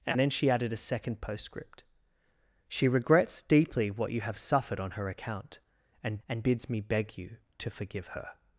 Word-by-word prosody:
And 125 - +1
then 135 +2 +5
she 140 0 +3
added 120 -2 +2
a - - -3
second 115 -1 -1
postscript. 105 0 -9 0.8
She 135 - +2
regrets 130 +7 +5
deeply 150 -9 +4
what 100 - -3
you 115 0 -2
have 105 0 -5
suffered 135 -1 +1
on 95 0 -5
her 100 +1 -5
account, 95 - -9 0.4
and 105 -2 -4
and 115 -3 -4
bids 125 -2 +1
me 115 -3 -2
beg 110 +1 -2
you 95 +5 -12 0.2
to - - -4
forgive - - -8
her. - - -10
115 Hz, 180 wpm, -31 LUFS, 105-130 Hz, 0.8 s, then